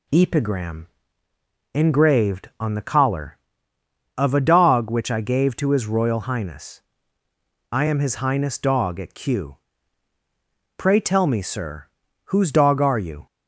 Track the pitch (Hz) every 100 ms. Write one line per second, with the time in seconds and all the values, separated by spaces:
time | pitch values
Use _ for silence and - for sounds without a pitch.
0 | _ 165 180 160 104 95 87 80 80 _
1 | _ _ _ _ _ _ _ 143 160 143
2 | 156 135 104 92 - _ 110 104 - 151
3 | 131 85 71 - _ _ _ _ _ _
4 | _ - 135 143 135 175 170 123 110 117
5 | - 113 110 127 135 123 139 139 107 110
6 | 117 113 107 123 95 67 - - _ _
7 | _ _ _ _ _ _ _ 123 151 151
8 | 143 - 131 139 143 - 135 135 95 87
9 | 87 - - 117 71 - _ _ _ _
10 | _ _ _ _ _ _ _ - 190 208
11 | - 190 170 113 92 110 80 76 - _
12 | _ _ - 196 180 151 143 139 143 120
13 | 87 73 - _